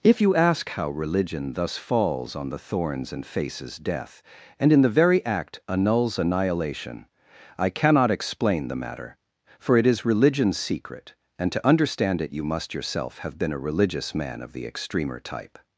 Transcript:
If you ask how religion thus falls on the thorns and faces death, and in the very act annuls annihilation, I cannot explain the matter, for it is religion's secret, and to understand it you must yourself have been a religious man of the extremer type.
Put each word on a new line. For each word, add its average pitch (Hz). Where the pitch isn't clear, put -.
If 226
you 196
ask 165
how 76
religion 78
thus 87
falls 82
on 69
the 71
thorns 76
and 71
faces -
death, 76
and 151
in 143
the 131
very 165
act 101
annuls 107
annihilation, 85
I 92
cannot 143
explain 90
the 64
matter, 60
for 127
it 117
is 123
religion's 117
secret, -
and 90
to -
understand 123
it 73
you 73
must 80
yourself 67
have 78
been 82
a 71
religious 80
man 65
of 60
the 64
extremer 65
type. -